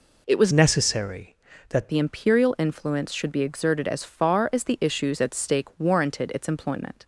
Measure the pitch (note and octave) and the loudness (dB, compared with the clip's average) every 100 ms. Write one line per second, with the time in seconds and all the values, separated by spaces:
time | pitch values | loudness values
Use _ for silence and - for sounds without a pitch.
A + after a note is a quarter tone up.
0 | _ _ - B2 G3 D3 D#3 - - A#2 | _ _ -2 2 4 6 6 4 0 -2
1 | G2 F#2 - _ _ - - C3+ - D3+ | -6 -8 -14 _ _ -20 -2 -2 0 -2
2 | D3+ - A3 A#3 B3+ - D#3 - D3+ D3 | -2 0 2 4 4 2 -2 -2 -4 -4
3 | D3 - D3+ D3 C#3 - D#3+ D3+ C#3 - | -4 -6 -4 -2 -4 -2 0 0 -2 -6
4 | - - E3 F#3+ A3+ B3+ - A#3+ D#3 - | -8 -2 2 2 2 -2 -2 -2 -2 0
5 | C#3+ C#3+ B2+ - - C#3 - _ D#3+ F#3 | -4 -2 -4 -4 -2 -2 -2 _ 0 2
6 | C#3+ - B2+ - - D#3 - C3+ G1+ - | 0 -2 -6 -4 -4 -4 -4 -6 -8 -14